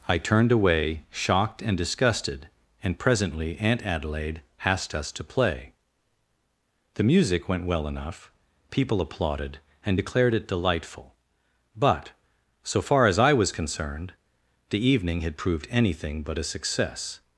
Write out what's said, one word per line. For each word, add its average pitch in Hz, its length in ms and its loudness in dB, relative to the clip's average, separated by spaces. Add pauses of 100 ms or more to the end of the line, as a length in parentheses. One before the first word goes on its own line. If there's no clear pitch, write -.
I 90 100 4
turned 110 340 4
away, 80 580 2
shocked - 520 0
and 104 160 -2
disgusted, 87 720 -2 (340)
and 90 160 -2
presently 82 600 0
Aunt 110 260 0
Adelaide 78 560 -4 (240)
asked 95 300 0
us 76 180 -6
to - 100 -12
play. 80 500 -2 (1200)
The 107 80 0
music 117 440 2
went 90 200 -2
well 85 180 0
enough: 71 460 -10 (400)
people 127 280 0
applauded, 73 600 -4 (260)
and 95 140 0
declared 123 360 2
it 110 140 -2
delightful; 87 680 -4 (600)
but, 107 360 0 (520)
so - 180 -2
far 131 260 4
as 92 120 4
I 139 140 6
was 107 180 2
concerned, 78 640 -6 (560)
the 104 100 0
evening 98 400 2
had 82 180 -4
proved 82 320 -2
anything 80 540 0
but 78 160 -4
a 78 60 -4
success. - 760 -6 (180)